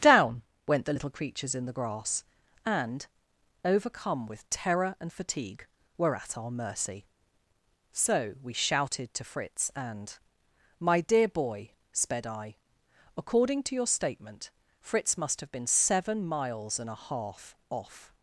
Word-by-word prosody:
Down 210 - +10 0.3
went 145 -4 +3
the 150 - 0
little 145 -1 -2
creatures 135 -2 -4
in 125 - -4
the 125 - -6
grass, 110 -4 -2 0.4
and, 130 +5 -1 0.6
overcome 190 - 0
with 110 -1 -14
terror 185 +1 +1
and 165 0 -8
fatigue, 145 - -6 0.3
were - - +3
at - - -7
our 120 +1 -7
mercy. 105 -4 -4 0.9
So - - +3
we 125 -2 -10
shouted 135 -1 +1
to - - -3
Fritz, - - -2
and" 110 -6 -8 0.6
"My 170 0 +5
dear 225 +6 +6
boy," 115 - -4 0.2
sped 120 -1 0
I, 110 -1 -9 0.6
"according 260 +4 +2
to 265 - -2
your 245 -2 0
statement, - - -1 0.3
Fritz 225 -3 +2
must 150 -5 -1
have 150 -2 -12
been 125 -2 -8
seven 195 - +5
miles 120 -10 -2
and 115 -1 -8
a 110 - -7
half - - -8
off." - - -9
135 Hz, 140 wpm, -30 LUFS, 115-180 Hz, 0.9 s, Down